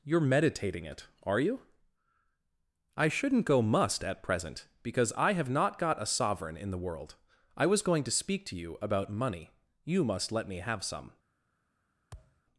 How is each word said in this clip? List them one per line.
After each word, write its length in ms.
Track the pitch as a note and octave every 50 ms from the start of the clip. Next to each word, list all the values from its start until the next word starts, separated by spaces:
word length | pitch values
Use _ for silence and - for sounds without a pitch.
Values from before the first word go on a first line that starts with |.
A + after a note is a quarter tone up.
| _
"You're 160 | C#3+ D#3 E3+
meditating 640 | D#3 C3 B2+ C#3+ D#3+ C#3+ - - - G2 E2+ E2+ D#2+
it, 220 | D#2 C2+ - - - _ _ -
are 160 | F#2+ G2 A#2
you? 220 | C#3+ G3 C4 - - _ _ _ _ _ _ _ _ _ _ _ _ _ _ _ _ _ _ _ _ _ _ _ _ _ _
I 140 | C3 D3+ D#3+
shouldn't 360 | - - - C#4 C4 A#3+ F3+
go 160 | - C#3+ B2+
must 420 | A2 G#2+ A#2+ F#3 F#3+ - - - F2
at 200 | F#2+ F#2+ - -
present, 440 | - F#2 E2+ F2 D2+ A#1+ - - _ _ _
because 320 | _ A#2+ A#2 C3 A#2+ A#2 -
I 200 | A#2 D3 F#3+ G#3
have 160 | F3 D3+ B2
not 300 | B2+ D3 F#3 G3+ - -
got 220 | F3 D#3+ D#3 -
a 40 | G#2+
sovereign 520 | - - - B2 G#2 G2+ F2 F2 D#2 D#2+
in 140 | D#2 F#2+ G2
the 60 | F#2
world. 380 | F2+ F2+ F2+ E2 C#2 D2+ - - _ _ _ _ _ _ _ _
I 100 | - C3+
was 160 | E3+ G#3 G3+ -
going 200 | F#3 E3+ D#3 C3
to 60 | A#2+
speak 340 | - - - - G3 F#3+ -
to 100 | - G2+
you 200 | F2 E2 E2 E2 -
about 300 | G#2 G2+ G#2 G2 G2 -
money. 420 | G#2 G#2 C3 C3 F#2 E2+ D#2 - _ _ _ _ _ _ _
You 220 | D3 F3 F#3+ D#3
must 260 | A2+ F#2+ F2+ - -
let 160 | A2 A2 G#2
me 100 | - F#2+
have 260 | F2 F#2+ A#2+ A2+ G2 -
some." 300 | - F2 D2+ C2 A1 - _ _ _ _ _ _ _ _ _ _ _ _ _ _ _ _ _ _ _ - - _ _ _ _ _ _ _